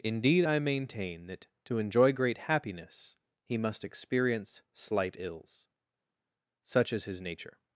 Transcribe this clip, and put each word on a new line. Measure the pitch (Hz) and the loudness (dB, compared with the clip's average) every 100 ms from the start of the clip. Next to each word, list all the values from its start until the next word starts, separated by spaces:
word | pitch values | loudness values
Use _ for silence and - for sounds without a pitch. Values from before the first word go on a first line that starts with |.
Indeed | 113 113 123 175 | -2 2 4 4
I | 170 151 | 4 2
maintain | 143 139 135 113 92 85 87 | 0 -2 -4 -6 -6 -8 -12
that | 92 - _ - | -14 -16 _ -4
to | 117 | -2
enjoy | 107 113 131 | 2 6 6
great | 135 127 110 | 6 -2 -2
happiness | - 156 110 87 82 - - _ _ _ | 0 -2 -2 -10 -14 -20 -20 _ _ _
he | _ 117 | _ -2
must | 110 107 | -2 -4
experience | 101 - - 127 127 113 98 - _ | -12 -12 -2 0 2 0 -6 -18 _
slight | - - 104 92 - | -18 -2 0 0 -4
ills; | 90 82 - - _ _ _ _ _ _ _ _ _ _ | -8 -8 -16 -20 _ _ _ _ _ _ _ _ _ _
such | - 127 117 | 0 2 2
is | 110 101 | -2 -6
his | 92 | -8
nature. | 92 85 - _ _ | -8 -10 -14 _ _